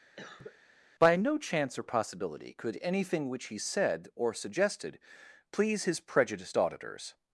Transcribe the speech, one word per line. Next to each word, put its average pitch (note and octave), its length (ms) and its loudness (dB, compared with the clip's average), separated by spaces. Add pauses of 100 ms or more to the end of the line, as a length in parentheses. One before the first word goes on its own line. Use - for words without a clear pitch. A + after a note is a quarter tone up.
(1000)
By E3+ 160 10
no B3+ 220 2
chance D3+ 400 -2
or A#2 60 -6
possibility E2+ 680 -2
could - 280 -6
anything F3+ 480 -2
which B2+ 180 -8
he G#2+ 120 -8
said F#2 560 0
or A#2 180 0
suggested G#2+ 680 -2 (520)
please G#3+ 320 2
his E3 160 -2
prejudiced G#2+ 580 0
auditors. C#2+ 600 -2 (180)